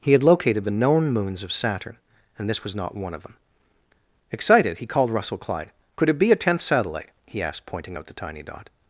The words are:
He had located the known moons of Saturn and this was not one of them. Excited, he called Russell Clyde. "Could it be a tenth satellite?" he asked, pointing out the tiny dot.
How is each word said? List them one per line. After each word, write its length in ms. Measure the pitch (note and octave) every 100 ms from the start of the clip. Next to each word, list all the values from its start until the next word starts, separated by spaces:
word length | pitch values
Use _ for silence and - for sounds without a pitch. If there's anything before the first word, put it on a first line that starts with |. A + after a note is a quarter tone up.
He 100 | C#3+
had 100 | C#3
located 420 | C#3+ F3 - G#2+
the 60 | G2+
known 400 | G#2 C3 D#3+ D#3
moons 320 | A#2 G2 F#2
of 100 | F#2+
Saturn 440 | - A#2 F#2+ - - _ _ _ -
and 120 | G#2
this 140 | A2
was 120 | G#2
not 200 | G2+ F2+
one 180 | G#2 F#2+
of 80 | E2
them. 120 | - - _ _ _ _ _ _ _ _ _
Excited, 460 | A2+ - A3+ G#2 E2
he 100 | A#2+
called 240 | D3 B2
Russell 280 | A2+ - G2+
Clyde. 340 | - E2+ D#2 _ _ -
"Could 120 | D3+
it 100 | D3
be 120 | G#3+
a 60 | A3
tenth 260 | - F3
satellite?" 480 | - C#3 F2+ D#2 - _ _
he 160 | A2
asked, 240 | E2 - -
pointing 300 | F2 E2
out 120 | E2+ D#2
the 80 |
tiny 280 | - E2 D#2
dot. 260 | D2 C#2+ - _